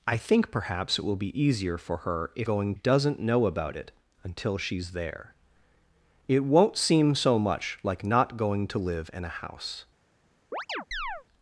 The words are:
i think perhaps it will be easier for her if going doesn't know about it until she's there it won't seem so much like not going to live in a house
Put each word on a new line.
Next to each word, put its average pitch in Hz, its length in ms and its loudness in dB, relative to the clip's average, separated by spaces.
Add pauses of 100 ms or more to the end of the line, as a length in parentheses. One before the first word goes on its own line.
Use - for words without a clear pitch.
i 117 100 0
think 214 340 2
perhaps 95 460 -2
it - 80 -6
will 101 100 0
be 98 260 -4
easier 101 360 2
for - 200 -4
her 82 380 -4
if 117 140 -4
going 101 320 0
doesn't 139 460 2
know 117 280 2
about 78 300 -2
it - 140 -12 (320)
until 98 360 -4
she's 90 340 -6
there - 420 -8 (960)
it 139 160 4
won't 165 320 6
seem 151 380 4
so 131 260 4
much - 440 -2
like 95 200 -2
not 117 320 2
going 101 340 0
to 117 100 -4
live 85 340 -4
in 90 100 -8
a 82 160 -8
house - 460 -12 (1600)